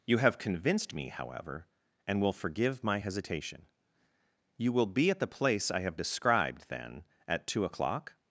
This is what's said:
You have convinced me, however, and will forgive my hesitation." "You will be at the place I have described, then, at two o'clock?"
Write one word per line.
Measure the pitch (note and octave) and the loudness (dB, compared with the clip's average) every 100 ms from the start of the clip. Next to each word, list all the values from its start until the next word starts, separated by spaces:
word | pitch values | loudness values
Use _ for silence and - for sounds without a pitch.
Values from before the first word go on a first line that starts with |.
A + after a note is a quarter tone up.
You | - A#2 | 4 6
have | B2+ - | 6 4
convinced | A2 F2 G#2+ G#3 - | -4 0 0 0 -2
me, | D2+ F#2 | -8 -8
however, | - B1 B1 D#2+ C#2+ F2+ _ _ _ - | -8 -8 -8 -10 -12 -12 _ _ _ -2
and | G2+ | 2
will | G2+ | 2
forgive | F#2 F#2 D#2 B2 C3 | 2 -4 0 -2 0
my | A2 G2+ | -2 -2
hesitation." | G#2 G2 - E2 - D2+ - _ _ _ _ _ _ _ _ - | -2 -6 -4 -6 -6 -14 -20 _ _ _ _ _ _ _ _ -2
"You | A#2 | 2
will | B2 G#2+ | 4 2
be | G2 F3 | 4 2
at | F#3+ | 2
the | A2+ | -4
place | - C3+ G#2 - | 0 2 2 0
I | F#2 | -2
have | F#2 E2 | -2 -4
described, | E2 - B2 A#2 C#2 B1 - | -6 0 4 4 2 -4 -10
then, | B1+ A#1+ B1+ - _ - | -10 -10 -14 -18 _ -4
at | E2+ - | -4 -2
two | A2 | -2
o'clock?" | F#2+ - C#2 B2+ - _ _ | -2 0 -2 -2 -8 _ _